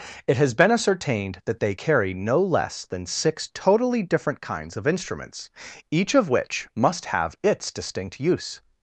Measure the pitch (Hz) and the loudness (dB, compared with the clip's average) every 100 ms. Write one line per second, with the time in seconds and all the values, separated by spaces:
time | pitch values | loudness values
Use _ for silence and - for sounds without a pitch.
0 | - - - 131 143 113 185 233 - 190 | -16 -6 0 2 2 6 6 6 2 0
1 | - 110 98 92 - 113 107 101 - 143 | 0 -2 -2 -4 -4 0 0 0 2 2
2 | 95 92 104 143 196 123 64 - - 92 | 2 -2 0 2 2 0 0 -8 -10 -8
3 | 90 - 160 - - - - 214 247 240 | -6 -2 -2 -2 -12 -2 2 4 2 -2
4 | 180 160 - - - 87 80 110 113 175 | 0 0 0 -6 -6 -8 -6 -4 -2 -2
5 | - 80 65 - - - - - _ 156 | -4 -10 -10 -16 -18 -18 -18 -18 _ -2
6 | 196 285 180 113 - - - - 131 175 | 2 2 4 0 0 -8 -8 0 0 0
7 | - 92 82 - 202 196 - - - - | -4 -2 -2 0 0 0 -4 -8 -8 -6
8 | 95 - 151 139 - - _ _ | -8 -4 0 0 -4 -16 _ _